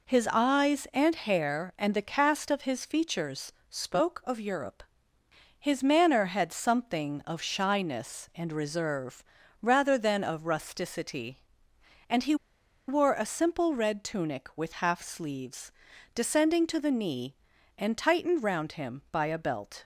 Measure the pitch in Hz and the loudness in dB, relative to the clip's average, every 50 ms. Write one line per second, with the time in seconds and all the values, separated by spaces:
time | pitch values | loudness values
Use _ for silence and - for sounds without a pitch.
0 | _ - 262 247 220 214 - 226 233 262 269 285 285 285 294 277 - - - 262 | _ 4 2 2 4 4 2 2 4 4 4 4 4 4 2 0 -4 -4 0 4
1 | 294 330 320 - - 226 196 175 151 143 143 151 175 180 _ - 208 202 202 214 | 4 4 2 0 0 0 2 2 2 0 -2 -2 -4 -8 _ -2 -2 0 0 0
2 | 202 - - - 285 294 302 294 - - 294 277 - 262 262 247 - - - 311 | -2 0 2 4 4 4 4 0 0 -2 -2 -2 0 -4 -4 -4 -4 -2 0 -2
3 | 320 - - 190 156 143 131 - - - _ _ _ _ - - - - - 175 | 0 0 -2 -4 -4 -4 -6 -10 -12 -14 _ _ _ _ -10 -10 -8 -2 2 2
4 | 311 349 - - _ - 254 226 208 202 190 160 123 98 _ _ - _ _ _ | 2 2 -2 -8 _ -6 -6 -4 -4 -4 -4 -4 -6 -8 _ _ -20 _ _ _
5 | _ _ _ _ _ _ _ - - _ _ _ - 294 285 254 262 269 294 320 | _ _ _ _ _ _ _ -20 -20 _ _ _ 0 0 0 2 4 4 6 6
6 | 349 339 277 220 196 180 180 202 175 165 - - - 240 233 247 240 _ - 160 | 6 6 6 4 2 2 2 0 0 0 -2 -2 0 2 2 2 0 _ -4 -4
7 | 147 143 147 143 - - 165 160 - - - - 196 196 202 202 190 160 131 110 | -2 -4 -6 -6 -6 -6 -6 -6 -4 -6 -2 -2 0 2 2 0 0 -2 -4 -6
8 | 117 - - - - - _ - 170 165 151 156 151 147 151 170 165 156 147 135 | -6 -8 -14 -16 -16 -16 _ -8 -6 -4 -2 -2 -4 -2 -2 -2 -2 0 -2 -4
9 | 131 120 - - - _ _ _ - - _ _ - 226 254 277 277 277 269 254 | -6 -8 -12 -16 -20 _ _ _ -20 -20 _ _ 2 4 4 4 4 4 2 2
10 | 208 214 208 202 - 123 160 151 156 165 160 156 - - - - 180 - - 175 | 2 0 0 0 -2 -2 -4 -4 -2 -2 -2 -2 -2 -8 -8 -8 -8 -6 -6 -8
11 | 160 - - 139 113 120 135 _ _ _ _ _ _ _ _ _ _ _ - _ | -8 -6 -8 -8 -8 -8 -12 _ _ _ _ _ _ _ _ _ _ _ -20 _
12 | _ _ 233 247 240 262 302 294 _ _ _ _ _ _ _ _ _ - 262 294 | _ _ 0 0 2 2 0 0 _ _ _ _ _ _ _ _ _ -2 2 4
13 | 285 277 - - 214 - - - 320 339 339 - 339 330 294 240 220 214 214 208 | 4 4 4 2 -2 -4 0 0 0 2 2 2 2 2 2 2 0 0 0 -4
14 | - - - 202 165 156 139 127 _ - _ - 160 165 - - 185 175 175 - | -8 -6 -4 -2 -2 -2 -4 -6 _ -12 _ -6 -6 -6 -4 -2 0 0 0 0
15 | - - - - 170 147 139 135 131 123 - - - - _ _ - - - - | -6 -14 -10 -8 -6 -6 -6 -8 -10 -10 -12 -16 -16 -18 _ _ -20 -20 -20 -20
16 | - _ _ - 233 - - 302 311 320 339 339 339 330 - 320 269 302 269 233 | -20 _ _ -4 -2 2 4 4 4 4 4 2 2 2 0 -2 0 0 0 0
17 | 214 170 135 123 120 135 _ _ _ _ _ _ _ _ _ - 202 214 226 - | 0 -2 -2 -4 -6 -8 _ _ _ _ _ _ _ _ _ -4 -2 -2 -2 0
18 | - 302 349 349 - - 359 311 226 202 185 160 156 151 - 165 143 120 117 139 | 2 2 2 2 2 0 0 0 2 0 0 0 -4 -6 -6 -8 -8 -6 -8 -10
19 | _ _ - 165 151 156 160 160 160 156 127 104 101 _ - - - | _ _ -2 -2 0 0 -2 -2 -2 -2 -2 -2 -6 _ -16 -18 -16